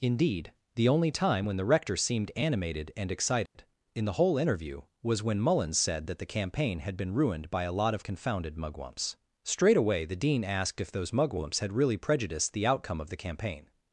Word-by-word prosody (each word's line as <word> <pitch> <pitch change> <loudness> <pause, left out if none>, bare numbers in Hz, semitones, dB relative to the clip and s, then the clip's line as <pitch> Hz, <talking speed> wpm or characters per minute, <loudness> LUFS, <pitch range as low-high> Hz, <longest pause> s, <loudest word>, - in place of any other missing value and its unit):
Indeed, 120 - +1 0.2
the 120 0 +4
only 160 +3 +4
time 125 - +1
when 100 -2 -2
the 95 - -2
rector 155 +4 +3
seemed 110 -4 +1
animated 85 - -1
and 95 -4 -5
excited 95 - -1 0.3
in 110 - -2
the 105 +9 -3
whole 180 +1 +5
interview 80 - -1 0.2
was 115 -3 0
when 110 -2 0
Mullins 85 -7 +3
said 80 -1 +2
that - - -7
the - - -8
campaign 100 - -2
had 95 +5 -7
been 95 -1 -4
ruined 95 - 0
by 90 - -1
a 90 0 -3
lot 105 +4 +1
of 105 - -6
confounded 85 -4 -5
mugwumps. 75 -5 -5 0.3
Straight - - +6
away 80 - +3
the 95 +3 -6
Dean 135 +3 +1
asked 95 -1 -2
if - - -7
those 95 +1 -5
mugwumps 125 - +1
had 105 -1 -4
really 125 -4 +3
prejudiced 110 - 0
the 105 0 -1
outcome 130 -11 +1
of 75 - -9
the - - -9
campaign. - - -7
100 Hz, 205 wpm, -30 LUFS, 85-125 Hz, 0.3 s, Straight